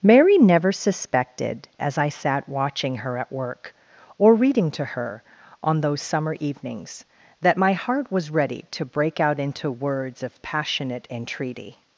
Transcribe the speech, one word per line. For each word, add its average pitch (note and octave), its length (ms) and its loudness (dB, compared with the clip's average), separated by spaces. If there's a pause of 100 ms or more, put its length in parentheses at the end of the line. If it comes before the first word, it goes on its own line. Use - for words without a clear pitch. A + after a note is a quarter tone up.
Mary C#4+ 360 8
never F3+ 320 6
suspected, B2+ 960 -4 (120)
as C#3+ 160 -4
I D3 140 0
sat C#3+ 400 -4
watching C#3 480 -4
her B2 220 -6
at B2+ 120 -8
work, C3 440 -10 (420)
or G#3+ 160 6
reading A3+ 380 2
to - 120 -8
her A#2+ 380 -8 (420)
on D#3 180 2
those D3 200 0
summer D#3 380 -4
evenings, C3 680 -8 (360)
that F3+ 180 2
my F#3+ 160 2
heart B3 360 -4
was E3+ 220 -2
ready C#3 400 -2
to - 140 -6
break D3+ 340 -2
out D3 220 2
into C#3 280 -4
words C3 540 -6
of - 180 -10
passionate C3+ 680 -6
entreaty. A#2 680 -10 (180)